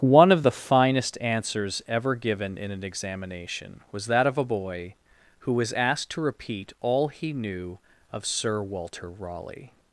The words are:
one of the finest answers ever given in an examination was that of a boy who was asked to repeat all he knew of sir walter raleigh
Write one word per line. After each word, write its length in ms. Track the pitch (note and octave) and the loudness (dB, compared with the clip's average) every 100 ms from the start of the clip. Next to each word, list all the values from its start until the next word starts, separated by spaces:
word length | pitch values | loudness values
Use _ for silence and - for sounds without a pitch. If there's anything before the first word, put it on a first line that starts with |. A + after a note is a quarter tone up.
one 300 | C3 C#3+ F3+ | 10 10 10
of 120 | F3+ | 8
the 80 | C3+ | 4
finest 680 | - - C3 C3 C3 - - | 2 2 4 6 4 -2 -6
answers 600 | A#2+ A2+ - A2 G2+ - - | -2 -2 -2 -4 -4 -6 -4
ever 280 | A#2 C3 | -2 0
given 420 | B2 A#2+ G2+ G2 F#2 | -2 -2 -2 -4 -6
in 140 | G2 | -8
an 120 | F#2+ | -8
examination 1000 | F#2+ F#2 G2 F#2+ F#2 F2+ F2 - - - _ | -8 -8 -8 -8 -8 -10 -10 -12 -12 -20 _
was 140 | G#2 G#2+ | -10 2
that 200 | A#2 C3+ | 4 4
of 120 | C3+ | 2
a 60 | B2+ | -2
boy 480 | G#2+ F#2+ F2 F2+ - _ _ _ _ | -2 -4 -8 -10 -16 _ _ _ _
who 120 | - | -2
was 220 | A#2+ A2+ | 0 0
asked 380 | A#2+ B2 D3 - | 0 0 0 -6
to 100 | - | -4
repeat 520 | D3+ - - G#2+ F#2+ - | -4 -4 -8 -8 -8 -6
all 280 | A#2+ B2+ D3+ | -2 0 -2
he 240 | - D#3+ | -4 -8
knew 460 | C#3+ G#2+ F#2 F2+ F2+ _ _ _ | -6 -6 -6 -8 -12 _ _ _
of 120 | A2 | -10
sir 380 | - - A#2 G#2+ | -6 -4 -2 -4
walter 480 | G2 G2 E2+ - F2 | -4 -8 -10 -12 -14
raleigh 600 | F#2 F2+ F2 - - C3 _ _ | -12 -12 -10 -12 -14 -18 _ _